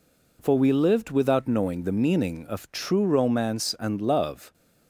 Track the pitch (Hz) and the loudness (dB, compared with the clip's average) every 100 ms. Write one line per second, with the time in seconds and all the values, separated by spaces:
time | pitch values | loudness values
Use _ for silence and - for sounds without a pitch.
0 | _ _ _ _ - 135 135 139 160 220 | _ _ _ _ 0 2 4 4 2 0
1 | - 139 131 131 131 113 95 87 87 98 | 0 0 2 2 2 0 0 -2 -2 0
2 | 139 185 95 82 82 101 - - - 190 | 2 0 -2 -6 -8 -10 -10 -12 -2 0
3 | 202 143 123 120 113 110 - - 107 104 | 2 2 2 0 -2 -4 -6 -4 -4 -2
4 | 107 147 78 69 - _ _ _ | 0 0 -2 -8 -20 _ _ _